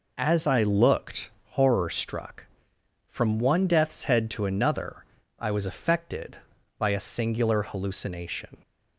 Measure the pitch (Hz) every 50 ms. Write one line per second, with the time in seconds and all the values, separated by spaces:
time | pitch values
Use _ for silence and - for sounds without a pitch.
0 | _ _ _ - 131 147 170 165 - 147 131 123 107 104 101 101 113 135 120 -
1 | - - - - - - _ _ _ _ - - 135 135 120 98 87 82 - -
2 | - - - 82 - - - - - _ _ _ _ _ _ _ _ _ _ _
3 | _ _ - - 120 110 110 110 117 131 156 180 190 175 175 160 156 - - -
4 | - - 131 117 113 110 - - 104 98 98 98 117 143 147 - - - - -
5 | - _ _ _ _ _ _ _ - 107 104 104 98 92 - - - - 170 165
6 | - _ - 80 80 - - - - _ _ _ _ _ _ _ 110 104 101 98
7 | - - - - 113 113 110 117 117 110 110 107 101 - - 98 95 98 95 -
8 | - 101 90 87 87 85 - - - - - - _ _ _ _ _ _ _